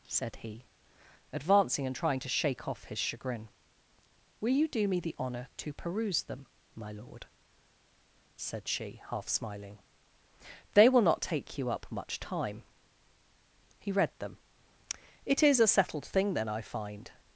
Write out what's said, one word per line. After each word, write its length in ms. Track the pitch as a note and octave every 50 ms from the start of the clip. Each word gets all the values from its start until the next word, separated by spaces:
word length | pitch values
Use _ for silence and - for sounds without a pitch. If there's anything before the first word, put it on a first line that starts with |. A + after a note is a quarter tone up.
| _
said 300 | - - - B2+ A#2 -
he, 280 | - - A2+ G#2+ A#2 - _ _ _ _ _ _ - - - - - _ _
advancing 540 | - D3 C#3 E3 G3 G3+ F#3 B2 - - C3+
and 100 | C3 C3
trying 240 | - - D#3 C3+ C3
to 100 | - -
shake 380 | - - - D3 B2+ - -
off 180 | - B2+ - -
his 140 | - A2+ -
chagrin. 500 | - - - A#2+ - C3 B2 A2 A2 A2 _ _ _ _ _ _ _ _ _ _ _ _ _ _ _ _ _ _
'Will 100 | G#3 A#3
you 180 | C4 C#4 D#4
do 200 | D#4 - A3+ G#3
me 120 | G3 F#3 F3+
the 160 | E3+ E3+ - -
honour 300 | C#3 B2+ B2 A#2+ C3 - _
to 160 | - - D3+ C#3+
peruse 500 | - - E3+ F3+ G#3+ A3+ G#3+ E3+ - -
them, 240 | - A#2+ A#2 C3 _ _ _ _ _ _
my 160 | A#2 G#2+ G#2
Lord?' 360 | G#2+ G#2 A#2 B2 - A#2 - - _ _ _ _ _ _ _ _ _ _ _ _ _ _ _ _ _ _ _ _ _
said 320 | - - - - G#2+ -
she, 340 | - - - A2+ G#2 G#2 A2 - -
half 200 | A#2+ G#2 - -
smiling. 500 | - - A#2+ G#2+ G#2 G2+ G2+ G2+ G#2 G#2 _ _ _ _ _ _ _ _ _ _ _ _ - - - - - _ -
'They 160 | G#3 G#3+ C4
will 120 | B3 B3
not 200 | G#3 F3 - -
take 360 | - - F3 C#3+ - - -
you 120 | - C3 B2
up 160 | A2 - - -
much 280 | A2+ G#2 - - - -
time.' 440 | - - F#3 E3+ C3+ G#2+ G#2 A#2+ - _ _ _ _ _ _ _ _ _ _ _ _ _ _ _ _ _ _ _ _ _ _
He 140 | _ - G3+
read 200 | F#3+ G3 E3+ - _ _
them. 180 | G2+ G2+ G2+ - _ _ _ _ _ _ _ _ _ _ - - - - - _ -
'It 180 | - C#4 - D#4
is 160 | D4 C#4 A#3+
a 80 | A3+
settled 380 | G#3 - G3+ F3+ - - D3 -
thing 280 | - - F#3+ G3 G#3 F3
then 160 | A2+ A2 A2
I 120 | G#2+ A2+
find. 500 | A#2 - - A2+ G#2 G#2 G#2 G2+ - - - - _ _ _